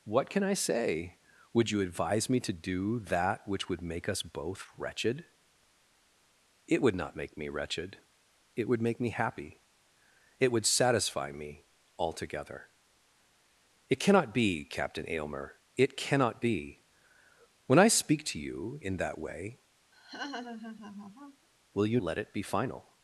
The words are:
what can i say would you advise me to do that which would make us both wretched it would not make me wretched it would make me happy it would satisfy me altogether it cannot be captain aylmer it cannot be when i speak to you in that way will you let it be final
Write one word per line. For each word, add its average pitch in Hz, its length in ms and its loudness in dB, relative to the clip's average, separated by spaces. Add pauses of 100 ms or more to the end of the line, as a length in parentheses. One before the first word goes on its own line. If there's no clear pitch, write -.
what 113 280 2
can 196 120 2
i 196 120 2
say 87 600 0 (360)
would 113 160 4
you 104 120 2
advise 92 480 0
me 127 120 2
to 110 120 -4
do 92 480 -2
that 92 460 0
which 98 220 -4
would 85 140 -2
make 85 260 -6
us 95 140 -4
both 82 520 -8
wretched 110 500 -4 (1400)
it 165 160 2
would 117 140 4
not 78 200 -4
make 73 220 -10
me 76 120 -6
wretched 73 500 -6 (560)
it 113 120 -2
would 120 140 2
make 117 180 0
me 120 120 0
happy 78 500 -6 (800)
it 131 120 6
would 113 140 2
satisfy 104 680 2
me 73 360 -12 (320)
altogether 80 680 -6 (1200)
it 135 100 2
cannot 175 360 4
be 95 300 2
captain 76 460 -6
aylmer 73 500 -6 (160)
it - 220 4
cannot 135 420 2
be 82 440 -2 (840)
when 135 120 8
i 208 100 10
speak - 360 2
to - 140 -6
you 76 420 -8
in 95 160 -2
that 80 220 -2
way 85 400 -10 (2250)
will 101 100 4
you 113 160 2
let 82 160 -2
it - 160 -6
be 104 80 -4
final - 600 -4